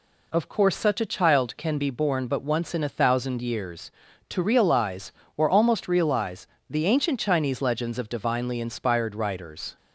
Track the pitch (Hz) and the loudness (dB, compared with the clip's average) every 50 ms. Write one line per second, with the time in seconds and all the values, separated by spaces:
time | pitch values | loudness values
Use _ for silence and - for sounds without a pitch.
0 | _ _ _ _ _ _ - 165 - _ - - 202 190 - - - 208 202 - | _ _ _ _ _ _ -2 -2 -2 _ 0 2 2 2 2 2 0 0 0 0
1 | 226 - - - 185 165 147 139 127 117 - - - 160 156 143 143 139 127 123 | -4 -4 -2 2 4 4 6 4 2 0 -6 -6 -4 -2 -2 0 -2 -2 -2 0
2 | 156 147 135 131 127 120 139 131 - 143 151 165 170 - - 160 151 139 _ - | -2 0 0 -2 -2 -2 -2 -4 0 -2 -2 -2 -2 -4 -4 -4 -4 -4 _ 2
3 | 147 127 127 131 120 135 127 120 120 120 117 107 98 90 85 82 - - _ _ | 4 4 4 2 0 -2 -4 -4 -2 -2 -2 -2 -4 -6 -8 -12 -14 -18 _ _
4 | - - - _ _ _ - 190 170 202 233 - - 175 139 123 110 98 92 95 | -20 -20 -20 _ _ _ -4 -2 0 2 4 4 4 4 4 2 2 -2 -4 -8
5 | - - _ _ _ _ _ - 156 147 170 202 233 233 226 - - - 180 180 | -12 -14 _ _ _ _ _ 0 0 4 4 4 4 4 2 0 0 0 0 2
6 | 170 151 135 117 104 92 92 92 - _ _ _ _ _ 127 156 156 185 240 285 | 2 2 0 0 -2 -4 -8 -12 -16 _ _ _ _ _ -4 -2 2 2 2 2
7 | - 339 277 220 - 214 180 160 151 139 131 - 139 127 120 - 123 117 113 127 | 2 0 -2 -2 0 2 2 2 2 0 0 0 0 0 0 0 -2 -4 -4 -4
8 | 117 - 123 110 107 120 117 120 123 123 123 120 117 117 - - - 127 120 120 | -4 -4 -6 -2 -2 -2 -2 -2 -2 -4 -4 -4 -4 -6 -8 -2 0 0 2 2
9 | 117 110 101 107 110 104 98 90 90 80 76 - - - - _ _ _ | 0 -2 -4 -4 -4 -4 -4 -6 -8 -12 -14 -12 -14 -14 -14 _ _ _